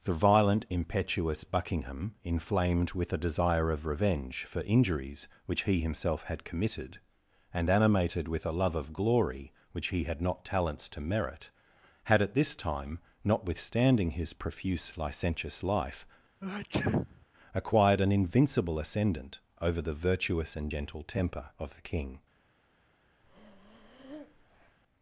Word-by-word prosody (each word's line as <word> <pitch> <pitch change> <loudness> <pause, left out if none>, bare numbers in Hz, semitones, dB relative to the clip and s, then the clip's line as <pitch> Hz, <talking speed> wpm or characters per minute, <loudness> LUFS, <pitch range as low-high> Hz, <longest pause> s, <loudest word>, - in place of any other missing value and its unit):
The 95 - 0
violent, 100 +4 +6
impetuous 80 -2 -1
Buckingham, 75 - -4
inflamed 85 +1 0
with 90 -2 -3
a - - 0
desire 85 -1 +2
of 80 0 -3
revenge 75 -4 -1
for - - -5
injuries 80 - +2 0.2
which - - -1
he 95 -4 +2
himself 80 -2 -1
had - - -7
committed, - - -4 0.5
and 85 0 0
animated 95 -4 +4
with 80 0 -3
a - - -1
love 90 +1 +1
of 80 -1 -5
glory 100 - +1 0.2
which - - -3
he 85 -3 -1
had 85 -1 -4
not 90 0 -2
talents 85 -7 -1
to - - -9
merit, 100 +9 -3 0.5
had 110 -1 +7
at 100 0 0
this 150 +2 +3
time, 75 - -5 0.3
notwithstanding 115 -7 +3
his 80 0 -4
profuse 90 -4 -4
licentious 85 -2 -2
life, - - -2 1.5
acquired 100 -2 +5
an 95 +1 +4
invincible 100 - +3
ascendant 95 +2 -1 0.2
over 85 0 +1
the 80 -1 -4
virtuous 85 0 0
and 75 -1 -5
gentle 75 0 -7
temper 90 -2 -4
of - - -9
the - - -23
king. 70 -5 -6
85 Hz, 125 wpm, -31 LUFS, 80-100 Hz, 1.5 s, had